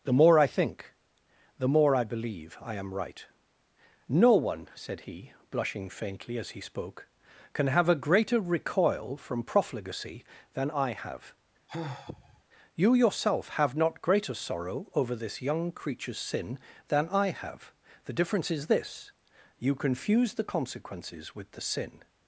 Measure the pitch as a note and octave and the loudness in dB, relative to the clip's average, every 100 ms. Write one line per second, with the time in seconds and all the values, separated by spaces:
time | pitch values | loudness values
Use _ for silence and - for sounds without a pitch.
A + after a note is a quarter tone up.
0 | - B2+ E3 D#3+ C#3+ - D3+ - - _ | 4 8 8 8 6 4 0 -2 -18 _
1 | _ _ _ _ _ _ C3 D3+ D3 C3 | _ _ _ _ _ _ 2 6 6 4
2 | A2+ A2+ A#2 F#2+ D#2 - A#2+ G#2 G2 F#2+ | 0 -4 -6 -8 -12 -12 -8 -6 -4 -4
3 | E2+ - - _ _ _ _ _ _ _ | -6 -8 -20 _ _ _ _ _ _ _
4 | - D3+ A#3+ G#3 G#2+ D#2+ E2 - - F#2+ | 0 6 6 6 2 -4 -10 -14 -8 -8
5 | - F2 B2 - _ B2 A2 G#2+ F#2+ - | -8 -12 -14 -20 _ -4 -4 -6 -8 -8
6 | G#2 G2 - A#2+ G#2 G#2 - - F#2 - | -8 -8 -8 -8 -8 -12 -10 -8 -10 -12
7 | - _ _ - - - C#3 C#3+ E3+ D#3+ | -20 _ _ -20 -10 -2 2 4 4 2
8 | C#3+ F#3+ A3 A#3+ F3 F3 - - E3 D#2+ | 4 2 4 0 0 -2 0 2 2 2
9 | G2+ D3 - A#2+ A#2 G3+ - A2+ F#2 - | -6 -10 -6 -6 2 2 2 -8 -8 -10
10 | - G#2+ - - _ - C#3 D#3 C3+ G#2+ | -10 -12 -16 -20 _ -6 -4 -2 -2 -4
11 | E2+ C2 - _ _ _ _ E3 D3+ B2+ | -10 -12 -14 _ _ _ _ -8 -8 -10
12 | - - _ _ _ _ _ - G3+ B3 | -14 -18 _ _ _ _ _ 2 4 6
13 | A3+ - G#3+ C3+ - - D3 C#3+ D#3+ - | 4 2 0 0 -4 0 2 4 0 0
14 | - G3+ - A#2 - F2+ F2 A#2 G#3 D#3 | 2 2 2 -8 -4 -4 -2 -6 -2 -2
15 | A#2+ A#2+ G#2+ - B2+ D#3+ E3+ - D#3 B2 | 0 -2 -6 -4 -2 -2 -2 -4 -6 -6
16 | - A2 - A#2 F2+ C3 - - _ D3 | -8 -8 -4 -4 -4 -8 -12 -20 _ 0
17 | E3 G3 G3 C#3+ - - - _ _ - | 2 0 0 -2 -10 -12 -18 _ _ -14
18 | - B2 F3 G3 - D#3 D3+ G#3+ - - | -6 -2 0 0 -2 -4 2 0 0 -14
19 | - _ _ _ _ _ B2+ C3+ C#3 B2 | -18 _ _ _ _ _ -2 0 0 0
20 | - A3 B3 - - F3 C3 G#2+ - F2+ | 2 2 2 -2 -4 -4 -4 -8 -10 -10
21 | - E2 - G#2 G2 - - - - D#2 | -10 -14 -12 -12 -12 -10 -6 -6 -6 -12
22 | - _ | -20 _